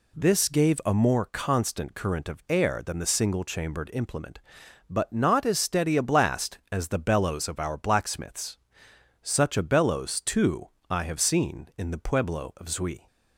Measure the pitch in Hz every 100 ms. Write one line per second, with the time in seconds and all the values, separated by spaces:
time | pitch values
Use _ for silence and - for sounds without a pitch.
0 | _ 151 160 202 - 147 156 151 - 101
1 | 120 123 - - - 131 110 - 71 -
2 | 101 85 76 80 - 170 143 60 69 85
3 | 85 - 107 92 92 - 80 78 76 127
4 | 117 82 78 - _ - - - _ 92
5 | - 113 143 247 254 190 - 180 160 151
6 | 123 147 101 64 - - _ 98 82 95
7 | 80 107 92 76 - 78 78 76 101 104
8 | - - - - - - _ _ - -
9 | _ _ - - 143 - 82 143 147 73
10 | 67 - - 220 196 78 - _ _ 90
11 | 85 80 - 170 104 - 76 - 85 82
12 | - 135 98 80 65 - 92 - 90 -
13 | _ _ _